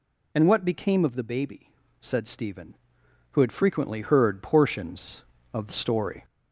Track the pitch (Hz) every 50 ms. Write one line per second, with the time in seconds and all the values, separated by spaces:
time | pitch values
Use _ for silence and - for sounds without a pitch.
0 | _ _ _ _ _ _ _ 147 156 175 214 214 185 180 170 - - 202 196 190
1 | 170 139 120 127 117 110 120 127 143 151 - - _ _ _ _ _ _ _ _
2 | - - - 120 110 - - - 117 104 92 92 85 - - _ _ _ _ _
3 | _ _ _ _ _ _ _ 147 131 120 - - 196 202 - - 139 - 110 110
4 | 104 - 151 139 120 107 95 95 - - - 156 147 - - 110 90 82 90 90
5 | - - - - _ _ _ _ _ _ - 113 104 101 - - - - 117 110
6 | 104 92 - - _ _ _ _ _ _